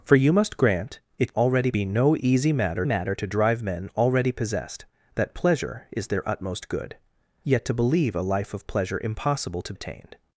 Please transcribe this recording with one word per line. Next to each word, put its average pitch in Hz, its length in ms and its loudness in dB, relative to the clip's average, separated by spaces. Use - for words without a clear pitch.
For - 120 8
you 135 180 4
must 208 240 0
grant, 98 420 0
it - 180 0
already 127 340 2
be 104 160 0
no 123 320 2
easy 131 340 2
matter 90 340 0
matter 98 320 0
to 101 140 -4
drive 107 360 2
men 92 340 -4
already 127 340 2
possessed 107 540 -6
that - 180 -2
pleasure 127 580 -2
is 98 160 -6
their 98 200 -2
utmost 92 400 -6
good - 280 -6
yet 131 220 0
to - 80 -2
believe 120 420 0
a 85 60 0
life 95 320 -2
of - 140 -10
pleasure 95 320 -2
impossible 110 640 -4
to - 120 -10
attained. - 440 -12